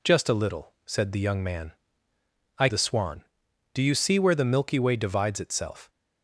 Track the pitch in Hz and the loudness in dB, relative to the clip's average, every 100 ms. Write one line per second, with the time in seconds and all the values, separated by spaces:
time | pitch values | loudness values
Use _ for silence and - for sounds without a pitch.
0 | - 170 - 110 104 85 - _ - - | 2 2 2 0 0 -4 -12 _ -8 -4
1 | 101 101 101 98 92 87 80 _ _ _ | -2 -2 -2 -2 -4 -6 -10 _ _ _
2 | _ _ _ _ _ - 135 107 - 117 | _ _ _ _ _ 2 2 2 0 -2
3 | 90 76 _ _ _ _ _ - 139 143 | -2 -8 _ _ _ _ _ 0 0 0
4 | - 196 190 156 123 135 139 156 127 120 | 2 2 4 2 2 2 0 0 2 0
5 | 107 101 104 101 92 - 80 - - _ | 0 0 -2 -4 -8 -8 -8 -12 -20 _
6 | _ _ | _ _